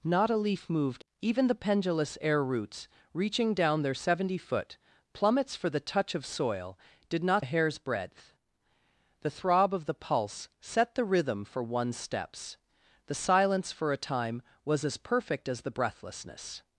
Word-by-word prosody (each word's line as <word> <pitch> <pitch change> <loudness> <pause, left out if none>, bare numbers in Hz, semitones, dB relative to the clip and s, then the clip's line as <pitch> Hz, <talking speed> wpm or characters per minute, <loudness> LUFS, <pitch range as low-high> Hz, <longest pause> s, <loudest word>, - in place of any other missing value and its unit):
Not 180 +7 +4
a 225 - +3
leaf 210 -4 -1
moved; 145 -7 -1 0.2
even 235 +5 +3
the 250 - +5
pendulous 190 - 0
air 150 -1 +3
roots 120 -6 -4 0.3
reaching 215 +6 +1
down 155 -6 +3
their 135 -1 +1
seventy 180 +7 0
foot - - -4 0.4
plummets 255 +7 +3
for 175 - -1
the 150 -2 -1
touch 195 +4 -1
of 155 -7 -4
soil 95 0 -3 0.3
did 165 0 -2
not 190 +3 +3
a - - -8
hair's 160 -2 +1
breadth. - - -6 0.9
The 150 -2 -2
throb 185 +4 +4
of 180 -6 -3
the 160 - -2
pulse 105 -1 -2
set 230 +1 +1
the 250 -2 +1
rhythm 165 - +1
for 125 +4 -5
one's 120 0 -2
steps. - - -7 0.5
The 145 - -4
silence, 190 +5 +4
for 155 -2 -1
a 140 - +1
time, 120 -4 -3 0.2
was 150 0 +1
as 145 - -1
perfect 240 - -1
as 125 -3 -3
the - - -6
breathlessness. - - -6
170 Hz, 170 wpm, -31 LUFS, 140-195 Hz, 0.9 s, the